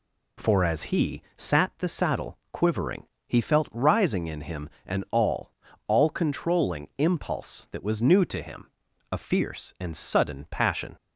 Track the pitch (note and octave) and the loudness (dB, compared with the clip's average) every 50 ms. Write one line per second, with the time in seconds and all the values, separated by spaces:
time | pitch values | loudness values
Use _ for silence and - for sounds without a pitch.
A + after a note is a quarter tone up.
0 | _ _ _ _ _ _ _ - - A#2 G#2 F#2+ F2+ E2+ E2 E2 - - F#3 F#3+ | _ _ _ _ _ _ _ -2 0 2 4 4 4 2 2 0 -2 0 0 0
1 | A2+ D2 C#2+ - _ _ _ - - - D3+ D3+ F3+ F#3 _ _ - F3 - - | 0 0 -2 -8 _ _ _ -2 0 2 4 2 2 0 _ _ -4 -4 0 0
2 | F3+ D#3+ C3+ F2+ C#2 A1+ - _ _ _ - - E3+ F3 C#3+ A#2 D#2+ B1+ G1+ G1+ | 0 0 0 -2 -4 -8 -10 _ _ _ -2 0 0 2 2 0 -4 -4 -6 -8
3 | - _ _ _ _ _ - A#2+ A2+ - D#3 D3+ D3+ - - A#2 B2+ D3 F3+ A3+ | -12 _ _ _ _ _ 2 2 2 4 2 0 0 -2 -4 2 2 4 4 4
4 | G#3 C#3 A2 F#2 E2 E2 D#2 D2+ D2 D2 E2 D2+ D2+ D2+ _ _ _ - F#2+ G2 | 2 0 0 -2 -2 -4 -6 -6 -6 -6 -6 -6 -8 -10 _ _ _ -6 -4 -4
5 | - _ - A#2 A2 F2+ C2 G1+ - _ _ _ _ - - _ _ - G#2+ A#2 | -4 _ 0 2 2 2 0 -4 -6 _ _ _ _ -20 -20 _ _ 2 4 4
6 | D3 D#3 - - F3 D3+ C#3 - - E3+ F3 F3+ C3+ F#2 E2+ D2 D2 - _ - | 4 2 2 0 -2 -2 -2 -2 -2 0 0 2 0 0 -2 -6 -8 -12 _ 0
7 | D3 E3+ F3+ - - - D2+ - - - - - - _ - D2+ E2 G#2 A2 G#2 | 2 2 2 0 -2 -6 -6 -6 -6 -8 -10 -10 -10 _ -10 -6 -2 -2 -2 2
8 | A2+ C3+ F3 G#3 F3+ - - F2 D2+ D#2+ A#1 G1+ - _ _ _ _ _ _ _ | 4 4 6 4 4 0 -2 -8 -6 -8 -12 -14 -16 _ _ _ _ _ _ _
9 | _ _ F#2+ F2+ - - F3+ G3 C3+ - - - - - - _ F#2 E2+ D#2+ - | _ _ -6 -6 -2 0 0 0 0 -2 -4 -6 -8 -8 -6 _ -6 -4 -2 -2
10 | - - - F#3+ C#3 - C#2+ C2+ D2 _ - - A#2 G#2 - - - - - _ | -2 2 2 2 2 0 -4 -10 -8 _ -2 0 0 0 0 -2 -8 -10 -14 _
11 | _ _ _ | _ _ _